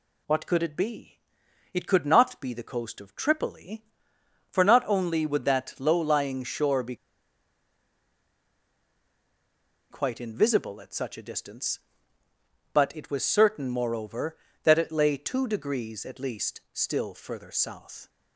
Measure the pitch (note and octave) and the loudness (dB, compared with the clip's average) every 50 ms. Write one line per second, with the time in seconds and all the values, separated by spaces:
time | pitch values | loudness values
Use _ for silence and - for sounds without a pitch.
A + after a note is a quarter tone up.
0 | _ _ _ _ _ - D3+ D3+ - - F3 E3 E3 D#3+ D3 D#3 F#3+ A#3 A#3 D3+ | _ _ _ _ _ -2 -2 -2 0 0 0 0 0 -2 -2 -4 -4 -4 -4 -10
1 | F#2 - _ _ _ _ _ _ _ _ _ _ _ _ - F3+ - - F#3+ F3 | -14 -18 _ _ _ _ _ _ _ _ _ _ _ _ -6 -6 0 2 2 2
2 | C3+ C#3+ D3+ G#3+ B3+ - - _ - B2+ A#2+ A2+ A2+ - - B2 A#2 A2+ - - | 4 6 6 6 6 4 -2 _ -8 -6 -6 -6 -8 -6 -6 -6 -6 -6 -10 -14
3 | G2+ G2 _ - - D4 D#4 D4+ D#3 G#2+ F2 E2 E2+ D#3+ G#3+ A3 _ _ _ _ | -16 -16 _ -4 0 0 0 0 0 -6 -6 -10 -12 -12 -12 -12 _ _ _ _
4 | _ _ _ _ _ _ _ _ _ _ - F#3+ F3+ F#3+ A3+ B3+ - - G#3 F#3+ | _ _ _ _ _ _ _ _ _ _ 0 2 6 6 6 6 6 2 0 0
5 | F#3 E3+ E3 D#3+ D#3 D3 C#3+ C#3+ A#2+ C#3 C3+ C3 B2 - - - C3+ D3+ E3+ F3 | 2 0 0 0 0 0 0 0 2 2 0 0 -2 -6 -12 -2 2 2 2 2
6 | E3 D3+ D3+ D3 C#3+ C#3 C3 C3 B2 - - - D3+ C#3+ C#3 C3 A#2+ A#2 B2 _ | 2 2 2 2 2 -2 -4 -6 -6 -8 -4 -2 0 2 2 0 0 -2 -8 _
7 | _ _ _ _ _ _ _ _ _ _ _ _ _ _ _ _ _ _ _ _ | _ _ _ _ _ _ _ _ _ _ _ _ _ _ _ _ _ _ _ _
8 | _ _ _ _ _ _ _ _ _ _ _ _ _ _ _ _ _ _ _ _ | _ _ _ _ _ _ _ _ _ _ _ _ _ _ _ _ _ _ _ _
9 | _ _ _ _ _ _ _ _ _ _ _ _ _ _ _ _ _ _ - - | _ _ _ _ _ _ _ _ _ _ _ _ _ _ _ _ _ _ -6 -4
10 | D3 C3 A#2 - B2 A2+ A2 B2 G3+ A#3+ A#3+ F#3 A#2+ G#2+ G2+ G#2+ G2 - - - | -2 -2 -2 -4 -8 -8 2 2 2 4 4 0 0 -2 -10 -10 -14 -12 -6 -6
11 | C3 A#2 - - G#2 A#2 G#2+ - - G#2 G#2+ B2+ - - - - _ _ _ _ | -6 -6 -6 -12 -12 -8 -10 -8 -10 -10 -12 -8 -8 -8 -8 -8 _ _ _ _
12 | _ _ _ _ _ _ _ _ _ _ _ _ _ _ _ D3+ C#3 C3+ - D#3 | _ _ _ _ _ _ _ _ _ _ _ _ _ _ _ 2 2 2 -2 -14
13 | C3 - D3 C3 - - - G#3 A3 G#3 G#3 - C#3 B2+ B2 B2 B2 A#2 A#2 A2+ | -6 -4 -4 -4 -2 0 4 4 4 4 4 -2 -6 -4 -2 -2 0 0 -2 -4
14 | A2 G#2 A2+ A#2 C#3 D#3+ - _ _ _ _ _ _ D#3 D#3 D#3 E3+ - D#3 D#3 | -6 -6 -6 -6 -6 -6 -8 _ _ _ _ _ _ 6 6 6 4 -2 2 2
15 | D3+ D3+ C#3+ C3+ _ - - C4 C4 A3 G#3+ E3+ - C#3+ C#3+ B2+ A2+ A2 A2+ G#2 | 4 4 2 0 _ -4 -4 -2 -2 -2 -2 -4 -2 -4 -4 -4 -4 -6 -10 -10
16 | - B2 B2+ - C3 C3+ A#2 G#2 - - - - _ _ _ - - - D3+ C3+ | -10 -12 -10 -6 -6 -6 -4 -4 -6 -8 -8 -10 _ _ _ -6 -4 -2 0 -2
17 | A2+ - - - - - A#2+ G#2 F#2 F2+ - - - A#2 G2+ F2+ - - - - | -2 -4 -8 -12 -8 -8 -8 -8 -8 -6 -4 -4 -4 -4 -6 -12 -14 -18 -18 -18
18 | - _ _ _ _ _ _ | -20 _ _ _ _ _ _